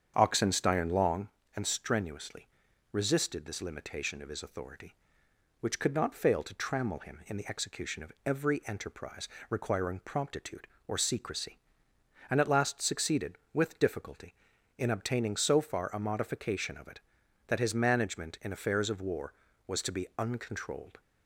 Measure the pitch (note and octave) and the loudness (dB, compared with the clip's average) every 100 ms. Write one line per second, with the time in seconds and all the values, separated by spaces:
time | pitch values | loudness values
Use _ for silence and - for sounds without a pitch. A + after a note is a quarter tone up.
0 | _ - G#2+ - G2+ - G2 F#2 E2+ F#2 | _ 4 4 6 2 4 2 2 2 4
1 | F#2 E2+ G#2+ _ _ - G2+ - - A2+ | 4 2 -6 _ _ -6 -4 -4 0 -2
2 | F2 D2 - - - _ _ _ _ G#2 | -2 -8 -14 -16 -20 _ _ _ _ -2
3 | G#2 D#3+ - E2 D#2 - F2+ D2 - D2+ | 2 2 2 -4 -8 -8 -6 -8 -8 -4
4 | C#2+ C#2+ C#2+ D2 E2+ - C2 C#2 D#2+ _ | -4 -6 -10 -10 -10 -12 -12 -14 -18 _
5 | _ _ _ _ _ _ A#2 - - C#3 | _ _ _ _ _ _ -4 0 0 2
6 | - - D3+ F2+ - - - C3+ A#2+ D#2+ | 0 4 4 4 0 -6 -2 0 0 -2
7 | - D#2 - G#2 - - - - - - | -8 -16 -8 -8 -6 -6 -6 -6 -8 -6
8 | D#2 - C3+ C#3 D3 D3 - G#2 - - | -10 -6 -2 0 2 0 -2 -6 -8 -8
9 | - - - - - A2 - G2 F2+ F#2 | -12 -10 -12 -12 -4 -4 2 2 2 -2
10 | - C#3+ C#3 - - - - _ - F#2+ | -4 -2 -2 -6 -10 -14 -16 _ -4 0
11 | - B2 - - - - _ _ _ _ | 2 0 -4 -6 -8 -12 _ _ _ _
12 | _ - - C3 D3 C#3 C#3 - - - | _ -20 0 2 6 4 4 -2 -2 0
13 | - D3 D2 - _ D3 D#3+ - C3 - | 2 2 0 -8 _ 0 0 4 2 2
14 | - C#2 - _ _ _ _ - A#2+ G#2 | -12 -14 -18 _ _ _ _ -2 0 0
15 | - B2+ A2 G2+ - D3 D3+ F2+ F#2 G#2 | 0 2 2 2 6 6 4 -2 -2 -2
16 | G#2+ G#2+ - C#3+ - F#2+ - C#2+ - - | 0 0 -2 -2 -2 -2 -2 -8 -16 -18
17 | _ _ _ _ - A2+ A#2 A2+ A#2+ B2 | _ _ _ _ -2 0 2 4 4 4
18 | G#2 - F2 - G#2 F#2 A2+ G2+ G#2 G2 | 2 -2 -10 -8 -8 -4 2 2 2 -2
19 | F#2+ D#2+ C#2+ _ _ _ - F#2 - F#2 | -2 -4 -6 _ _ _ -6 -4 -2 -4
20 | F2+ - A2+ A#2+ - G2 - C#2+ D2 - | -4 -2 -2 -2 -6 -8 -6 -8 -10 -20
21 | _ _ | _ _